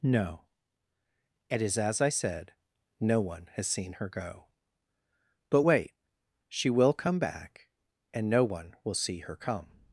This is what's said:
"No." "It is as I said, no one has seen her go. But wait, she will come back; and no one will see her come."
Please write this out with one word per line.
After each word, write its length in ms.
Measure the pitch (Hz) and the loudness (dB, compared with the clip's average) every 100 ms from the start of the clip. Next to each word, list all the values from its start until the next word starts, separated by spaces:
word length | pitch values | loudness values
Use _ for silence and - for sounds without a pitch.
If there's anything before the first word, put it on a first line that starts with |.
"No." 440 | 139 123 92 80 _ _ _ _ _ _ _ _ _ _ _ | 4 2 0 -8 _ _ _ _ _ _ _ _ _ _ _
"It 120 | 117 | -2
is 160 | 110 110 | 0 0
as 240 | 104 110 | 0 2
I 80 | 143 | 0
said, 440 | - 104 85 90 _ _ _ _ _ | 0 -4 -6 -12 _ _ _ _ _
no 220 | 110 113 | 2 2
one 280 | 95 85 90 | 0 -8 -12
has 140 | - 98 | -8 -4
seen 260 | - 92 | -4 -6
her 160 | - 95 | -8 -8
go. 380 | - 87 - _ _ _ _ _ _ _ _ _ _ _ | -8 -10 -14 _ _ _ _ _ _ _ _ _ _ _
But 100 | 143 | 4
wait, 360 | 160 143 73 _ _ _ _ _ _ | 6 4 0 _ _ _ _ _ _
she 220 | - 135 | -4 0
will 220 | 120 127 | 6 4
come 260 | 151 180 180 | 4 -2 -2
back; 520 | 98 - - - _ _ _ _ _ | -4 -6 -16 -20 _ _ _ _ _
and 160 | 117 107 | -6 2
no 140 | 117 | 2
one 320 | 120 87 82 - | 2 -2 -12 -10
will 100 | 110 | -6
see 260 | 95 - 87 | -4 -6 -8
her 160 | - 80 | -10 -8
come." 340 | - 113 - - _ | -6 -6 -10 -20 _